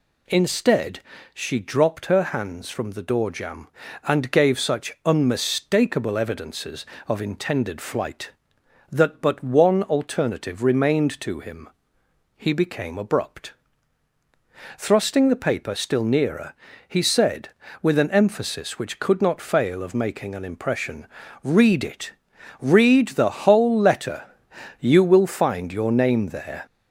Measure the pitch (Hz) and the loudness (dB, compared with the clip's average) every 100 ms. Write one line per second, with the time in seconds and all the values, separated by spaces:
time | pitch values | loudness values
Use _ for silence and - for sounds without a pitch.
0 | _ _ _ 180 175 - - 208 85 98 | _ _ _ 0 2 0 2 2 0 -12
1 | _ - - - - 123 98 131 160 160 | _ -20 -20 -12 -6 -6 -4 2 2 0
2 | - 190 165 123 98 85 - - 107 101 | 0 0 2 -2 -2 -8 -12 -8 -8 -8
3 | 92 120 107 87 87 78 - - - - | -2 -2 -2 -6 -10 -12 -18 -20 -20 -8
4 | - 147 127 156 143 127 - 117 - - | -2 0 2 2 2 2 -2 -4 -8 -4
5 | 165 156 131 110 - - _ 196 240 143 | 0 2 2 0 -4 -6 _ 0 0 -2
6 | 110 104 113 104 80 - 80 78 - - | -4 -4 -4 -6 -10 -12 -12 -14 -16 -18
7 | - 104 104 101 - 143 104 78 - 120 | -6 -6 -6 -8 -2 -2 -2 -6 -8 -6
8 | 85 - - _ _ _ _ _ _ 139 | -6 -8 -18 _ _ _ _ _ _ 0
9 | 156 - 151 - 131 135 175 190 - 147 | 0 2 -2 -2 0 4 4 4 0 -4
10 | 151 - 135 95 - 87 127 131 143 156 | -2 -2 -2 -4 -10 -2 0 2 2 2
11 | 147 - - 80 - 82 78 _ _ _ | 0 -2 -10 -10 -12 -16 -20 _ _ _
12 | _ _ _ _ 156 151 175 - 87 87 | _ _ _ _ -4 -2 -4 -4 -10 -10
13 | 107 147 - - - _ _ _ _ _ | -2 -2 -2 -16 -20 _ _ _ _ _
14 | _ _ _ _ _ - - - - 208 | _ _ _ _ _ -20 -20 -14 2 2
15 | - 277 269 254 160 113 - 101 - 127 | 2 2 2 2 0 -2 -4 -8 -2 -2
16 | 113 139 123 80 80 _ - - _ 185 | 2 0 0 -4 -14 _ -20 -20 _ -2
17 | 165 - 175 82 - _ - - 160 151 | 0 0 0 -2 -16 _ -20 -4 0 2
18 | 151 196 208 - 113 - - - 113 - | 2 4 2 0 -10 -8 -10 -10 -10 -6
19 | - 190 190 160 - 165 104 92 92 120 | 0 2 2 -2 0 0 0 -4 -6 -2
20 | 113 - 101 98 95 85 - 120 - 82 | -4 -4 -10 -10 -10 -6 -4 -4 -6 -12
21 | 78 - - - - 175 233 175 - - | -18 -20 -20 -12 2 4 6 4 -2 -8
22 | - _ _ _ - - 131 190 240 262 | -16 _ _ _ -20 -8 4 6 6 4
23 | 233 - 107 - - 214 233 226 196 151 | 2 0 0 2 4 6 6 4 4 2
24 | - - - _ _ - - - 117 165 | -4 -10 -16 _ _ -20 -20 -4 4 4
25 | 180 185 190 - 156 92 90 98 113 120 | 8 6 4 0 0 0 -6 -4 0 2
26 | 127 120 95 - - - - _ _ | 4 2 -2 -8 -12 -14 -16 _ _